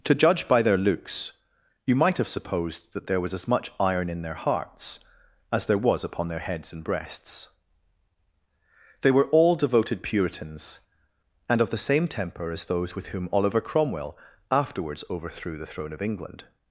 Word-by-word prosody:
To 145 - +5
judge 170 +4 +5
by 120 -2 +6
their 95 -3 +4
looks, 95 -3 +1 0.5
you 125 - +4
might 160 +7 +4
have 120 - 0
supposed 85 -4 -2
that - - -8
there 95 -1 0
was 90 -1 -3
as - - 0
much - - 0
iron 90 -2 +1
in 85 0 -6
their 80 0 -6
hearts, - - +1 0.5
as - - +1
there - - +3
was - - +2
upon 85 - -5
their 85 -1 -5
heads 85 -2 -3
and 80 -1 -11
breasts. - - 0 1.5
They 135 - +6
were 135 +1 +5
all 165 +2 +6
devoted 120 - +1
Puritans, 80 -6 -1 0.7
and 120 -1 +3
of 115 - +3
the 115 - -3
same 145 +9 +4
temper 90 - -5
as 85 - -2
those 90 0 -3
with 95 - -8
whom 90 -2 -6
Oliver 100 +2 +2
Cromwell 140 - -2 0.3
afterwards 75 -1 -1
overthrew 85 -1 -8
the 80 0 -10
throne 75 0 -8
of 75 - -11
England. 100 -4 -6
95 Hz, 170 wpm, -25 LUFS, 85-120 Hz, 1.5 s, by